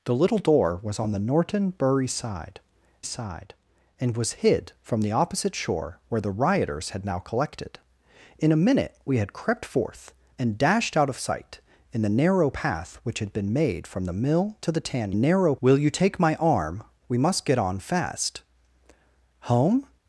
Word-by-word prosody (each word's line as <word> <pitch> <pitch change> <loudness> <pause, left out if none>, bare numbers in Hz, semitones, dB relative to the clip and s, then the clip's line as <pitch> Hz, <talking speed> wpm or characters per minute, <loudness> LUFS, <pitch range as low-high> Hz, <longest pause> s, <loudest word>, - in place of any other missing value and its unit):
The 125 - +1
little 190 - +3
door 145 - +3
was 105 0 -6
on 110 -1 -1
the 100 - -3
Norton 170 - +1
Bury 135 -6 +1
side 105 -9 -6 0.4
side, - - -9 0.5
and 125 -3 -1
was 115 -3 -3
hid - - +3
from 115 -3 -2
the 105 -1 0
opposite 190 - 0
shore, - - -4
where 115 -2 -1
the 105 0 -3
rioters 75 -5 0
had 100 -2 -9
now 95 -3 -3
collected. 90 - -5 0.6
In 155 0 +4
a 160 - +4
minute 250 - +3
we 135 -2 0
had 105 -3 -2
crept - - -3
forth, - - -4 0.2
and 115 -5 -2
dashed 210 - +3
out 145 -3 +4
of 130 - -6
sight, - - -6 0.3
in 110 - -1
the 105 - +1
narrow 155 - +4
path - - -5
which 115 - -4
had 105 -2 -6
been 105 -1 -3
made 155 +3 0
from 95 -2 -6
the 90 - -5
mill 165 - 0
to 170 - 0
the 160 - -1
tan 110 -7 -4
narrow. 155 - +4
"Will 130 +2 +7
you 150 +1 +2
take 190 +2 +2
my 160 -3 +4
arm? 110 - +1 0.2
we 125 -1 0
must 185 +7 +2
get 135 -4 +3
on 95 -3 -1
fast." 95 - -2 1.0
"Home?" 210 - +3
130 Hz, 180 wpm, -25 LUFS, 105-165 Hz, 1.0 s, Will